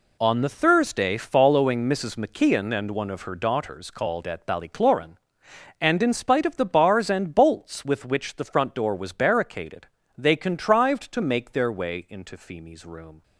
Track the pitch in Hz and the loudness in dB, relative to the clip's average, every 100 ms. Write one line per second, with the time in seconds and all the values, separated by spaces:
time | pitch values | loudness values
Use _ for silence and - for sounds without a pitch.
0 | _ _ 110 117 143 - 320 349 294 - | _ _ 0 2 -2 2 4 4 2 -2
1 | 92 107 - 139 135 147 135 120 123 139 | -2 -2 2 4 6 6 2 0 -2 -2
2 | 113 113 107 - 302 135 104 110 104 104 | -4 -8 -10 0 2 2 0 -4 -4 -6
3 | 104 92 - 90 113 135 - 76 90 - | -6 -8 -10 -4 -2 -2 -4 -16 -16 -8
4 | 85 85 87 82 - 87 85 - 240 190 | -6 -6 -8 -10 -4 -6 -6 0 2 2
5 | 80 85 _ _ _ - - _ 160 170 | -4 -20 _ _ _ -20 -20 _ 0 2
6 | 240 233 - 262 320 - 220 160 170 220 | 0 0 2 2 2 -2 0 4 4 2
7 | 202 190 185 147 302 - - - 139 135 | 0 -2 0 4 4 4 -8 -10 -4 -4
8 | 123 135 - - 139 147 131 - 107 95 | -2 -4 -4 -10 -2 0 0 -2 -2 -2
9 | 95 - 139 233 - - 80 - - _ | -8 0 2 2 -2 -8 -12 -16 -20 _
10 | _ - 143 156 185 175 - 220 262 285 | _ 0 2 2 -2 -4 2 4 4 0
11 | - - 156 120 113 135 123 95 87 87 | -6 -4 0 -2 -2 -2 -2 -2 -6 -6
12 | - 101 90 - - 87 82 82 85 82 | -10 -16 -14 -18 -14 -14 -14 -18 -16 -16
13 | 80 78 _ | -16 -20 _